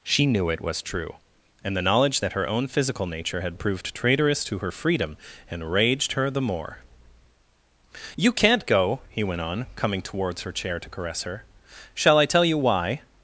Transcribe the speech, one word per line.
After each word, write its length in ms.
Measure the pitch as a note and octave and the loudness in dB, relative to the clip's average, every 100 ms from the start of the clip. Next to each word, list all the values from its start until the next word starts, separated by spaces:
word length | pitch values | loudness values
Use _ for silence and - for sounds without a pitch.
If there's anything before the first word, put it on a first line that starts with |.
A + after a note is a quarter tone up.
She 220 | - - | 0 2
knew 240 | C#3+ A2 E2+ | 4 4 2
it 120 | D#2+ | 0
was 200 | D#2+ D#2+ | -2 -4
true, 360 | - F#2 D2+ - _ _ _ _ | -6 -6 -8 -12 _ _ _ _
and 120 | G2 | -4
the 60 | F#2+ | 0
knowledge 400 | F#2 A2 C#3 C3+ | 4 4 4 0
that 120 | F#2 | -2
her 160 | G2 D2+ | -2 -2
own 200 | A2 C3+ | -2 -2
physical 380 | - C3+ - F#2 | -2 -2 -2 -4
nature 360 | D#2+ E2 F#2 | -4 -6 -4
had 200 | F2 E2+ | -4 -2
proved 340 | G#2+ F#2 - | -2 -2 -6
traitorous 500 | - A#2+ C#3 D3 C#3+ - | -2 2 2 2 0 -4
to 140 | G2 | -4
her 120 | F#2+ | -6
freedom 460 | - D#3+ E3+ D#2+ D#2 - - - | -2 -2 0 -2 -6 -18 -20 -12
enraged 640 | F2 E2 F#2 A#2 C3+ - | -10 0 2 2 2 -2
her 160 | - C3+ | -2 -2
the 120 | C3+ | -2
more. 380 | B2+ F2 D#2 - - - - - _ _ _ _ _ _ _ - - | -2 -2 -6 -14 -20 -20 -20 -20 _ _ _ _ _ _ _ -18 -14
'You 160 | - G#3+ | 0 0
can't 340 | A#3+ G#3+ A#3 | 4 4 4
go,' 360 | - G#2 F#2 C3 - | 4 4 4 -2 -6
he 140 | - | -4
went 180 | G2+ F2 | -2 -2
on, 260 | E2 F#2+ C3 | -2 -4 -8
coming 260 | - A2 G2 | -4 -2 -2
towards 400 | - G2 F#2 F2 | -6 -4 -4 -4
her 100 | F#2+ | -8
chair 280 | - F#2+ E2+ | -6 -4 -6
to 100 | - | -8
caress 340 | - E2+ D#2 | -8 -6 -6
her. 220 | F2+ G2+ - - _ - - | -8 -10 -14 -20 _ -20 -16
'Shall 240 | - E3 D3+ | 2 6 6
I 80 | |
tell 200 | D3 F3 | 6 4
you 120 | E3+ D#3 | 4 4
why?' 440 | B2+ F#2+ F2 B2 - _ | 4 2 0 -4 -8 _